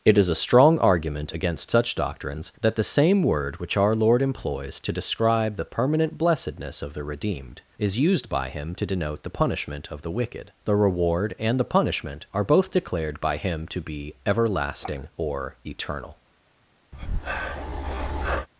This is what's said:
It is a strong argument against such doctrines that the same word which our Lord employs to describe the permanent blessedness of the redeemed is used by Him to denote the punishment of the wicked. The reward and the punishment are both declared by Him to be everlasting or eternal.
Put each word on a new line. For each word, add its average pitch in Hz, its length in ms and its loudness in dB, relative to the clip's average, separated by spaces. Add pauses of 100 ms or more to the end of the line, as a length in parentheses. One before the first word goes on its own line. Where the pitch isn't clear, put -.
It 104 140 8
is 95 120 6
a 82 60 2
strong 139 440 6
argument 76 540 2
against 85 360 -4
such 117 240 2
doctrines 71 680 -4
that 110 160 2
the 107 80 2
same 180 360 4
word 73 380 0
which 87 160 -6
our 104 220 4
Lord 113 240 4
employs 71 580 -4
to - 140 -4
describe 110 640 0
the 82 80 -4
permanent 156 520 -2
blessedness 85 640 -2
of 73 120 -8
the 73 100 -6
redeemed 73 600 -6 (140)
is 101 220 0
used 170 300 2
by 67 180 -2
Him 73 280 -6
to 98 120 -2
denote 82 380 -2
the - 80 -8
punishment 80 640 -4
of 76 100 -10
the 82 80 -6
wicked. 113 400 -6 (140)
The 104 100 2
reward 92 640 2
and 117 220 0
the 120 100 -2
punishment 82 640 -2
are 101 100 2
both 175 280 4
declared 80 480 -2
by 76 160 0
Him 80 320 -2
to 87 120 -4
be 76 360 -8 (100)
everlasting 82 800 0 (100)
or 69 480 -4
eternal. 73 540 -8 (2500)